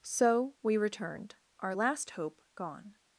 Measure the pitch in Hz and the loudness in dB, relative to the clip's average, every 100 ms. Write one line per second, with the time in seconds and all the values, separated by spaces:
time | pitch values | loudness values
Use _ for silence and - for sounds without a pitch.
0 | - - 240 233 262 - 220 214 208 208 | -4 4 6 6 0 -2 2 2 2 -2
1 | 165 165 202 - _ _ 190 190 240 302 | -6 -6 -12 -16 _ _ -4 0 0 0
2 | - - 156 - _ - 175 139 208 - | -6 -6 -6 -6 _ -10 -8 -8 -16 -20
3 | _ | _